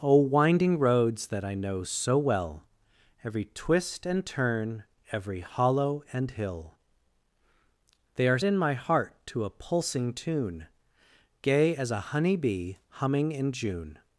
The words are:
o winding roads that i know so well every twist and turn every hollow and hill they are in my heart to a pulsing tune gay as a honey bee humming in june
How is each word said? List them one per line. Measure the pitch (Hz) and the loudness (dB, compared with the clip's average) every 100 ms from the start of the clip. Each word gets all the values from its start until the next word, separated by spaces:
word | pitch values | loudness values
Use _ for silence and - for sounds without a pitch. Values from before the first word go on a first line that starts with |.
o | 143 | 8
winding | 143 139 143 156 175 180 170 | 6 6 4 4 4 4 4
roads | 127 123 117 113 - | 4 4 2 0 -6
that | 104 | -6
i | 98 | -4
know | 98 98 95 | -4 -4 -4
so | 90 - - 135 | -4 -4 0 2
well | 139 101 82 76 _ _ _ _ _ _ | 2 0 -2 -10 _ _ _ _ _ _
every | 117 107 101 | -6 -6 -6
twist | - - 170 175 - 180 | -8 0 0 0 -10 -4
and | 185 | -4
turn | 185 - 123 113 110 113 - _ _ | -4 -2 0 0 -4 -8 -14 _ _
every | 110 98 92 | -8 -6 -8
hollow | 87 - 127 135 139 147 - | -8 0 2 2 0 -4 -8
and | 131 131 | -6 -6
hill | - 101 85 80 _ _ _ _ _ _ _ _ _ _ _ _ _ _ | -4 -6 -6 -14 _ _ _ _ _ _ _ _ _ _ _ _ _ _
they | - 127 | 0 2
are | 127 | 4
in | 196 196 | 2 2
my | 156 | 2
heart | 127 - 160 101 _ - | -2 2 2 2 _ -8
to | 123 | -4
a | 101 | -4
pulsing | _ - 170 160 139 123 | _ -2 -2 0 -2 -4
tune | 120 - 156 110 85 80 _ _ _ _ _ _ _ | -4 -4 -2 -4 -6 -14 _ _ _ _ _ _ _
gay | 135 139 160 147 | 2 4 4 2
as | 123 | -4
a | 107 | -4
honey | 101 147 170 190 | -4 0 2 2
bee | 139 95 87 95 _ | 0 0 -4 -10 _
humming | - 135 143 151 | -4 0 0 0
in | 143 135 | -2 -4
june | 127 110 87 78 76 _ | -2 -4 -4 -8 -16 _